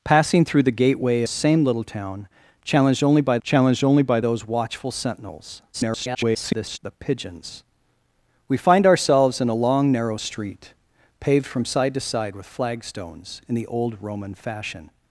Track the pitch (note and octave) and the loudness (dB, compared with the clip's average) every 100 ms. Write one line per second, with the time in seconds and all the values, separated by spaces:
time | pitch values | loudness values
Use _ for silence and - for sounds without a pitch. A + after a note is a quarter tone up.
0 | - D3+ D3+ F3+ D#3+ D3 C3 A2+ B2+ B2+ | 4 2 4 2 4 4 2 2 2 2
1 | B2 A#2+ A#2 - D3+ D#3+ C3+ A#2 A2 G#2+ | 0 0 -2 0 2 2 2 0 -6 -10
2 | G2 F#2+ G2+ _ _ _ - D3 C3+ B2+ | -10 -12 -16 _ _ _ 0 2 4 2
3 | C#3+ D3+ C3+ A#2+ - C#3+ B2+ B2 C#3 C#3+ | 4 2 2 -2 2 4 4 4 4 4
4 | C3+ A#2 A#2 A#2 G#2+ A#2 A2+ - C3 - | 4 0 0 -4 -4 -4 -4 -8 -10 -6
5 | B2+ G#2 G#2 D#2 - - _ - A2+ A2+ | -6 -8 -12 -16 -18 -20 _ -6 -4 -4
6 | B2+ B2 A#2 A2+ - A2+ G2+ - G2+ _ | -6 -2 0 0 -2 -4 -6 -12 -12 _
7 | - B2+ F#2+ E2+ - - _ _ _ _ | -6 -6 -6 -14 -16 -18 _ _ _ _
8 | _ _ _ _ _ C3 - F#3 F#3+ F3 | _ _ _ _ _ 0 4 6 6 4
9 | - C#3 C3+ A#2+ A#2+ A2+ A#2+ C3+ C#3+ B2 | 4 4 4 2 -2 0 2 2 2 2
10 | A#2 G#2+ - - G2+ F#2 - _ _ _ | -2 -6 -8 -8 -10 -10 -20 _ _ _
11 | _ _ - C#3+ C3 B2+ A2+ C#3+ C3 C3+ | _ _ 0 0 0 -4 -2 -2 -2 -2
12 | - A#2 G#2+ G2 F#2+ - B2 A#2 - - | -4 -4 -6 -10 -14 -6 -6 -6 -12 -12
13 | E2+ E2 F#2 - - A#2 A2+ A#2 A#2+ G#2+ | -12 -14 -18 -20 -6 -6 -4 -4 -4 -6
14 | G#2 G#2 G2 G2 A#2+ G#2+ G#2 F2+ D2 _ | -10 -8 -10 -10 -10 -10 -10 -14 -18 _
15 | _ | _